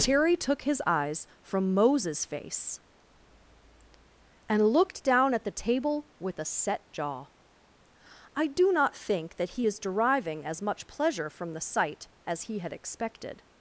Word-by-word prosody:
Terry 295 +6 +5
took 280 -4 0
his 290 +1 +1
eyes 150 +2 +1 0.2
from 190 -1 -1
Mose's 210 - +4
face - - -1 1.7
and 215 0 +5
looked 360 - +2
down 260 -1 +5
at 225 - -3
the 205 - -5
table 295 +8 -1
with 180 -1 -7
a 155 - -5
set 200 +5 0
jaw. 145 -3 -7 1.1
I 305 +2 +1
do 360 +7 +3
not 290 -7 +3
think 170 -5 -4
that 175 0 -4
he 245 -3 -1
is 215 -1 +2
deriving 205 - 0
as 160 +5 -5
much 205 0 -4
pleasure 300 - -2
from 170 +1 -10
the 160 - -9
sight 150 - +1 0.2
as 170 -1 -2
he 220 -2 -7
had 170 -3 -8
expected. 225 -1 -4
215 Hz, 155 wpm, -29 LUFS, 170-275 Hz, 1.7 s, Terry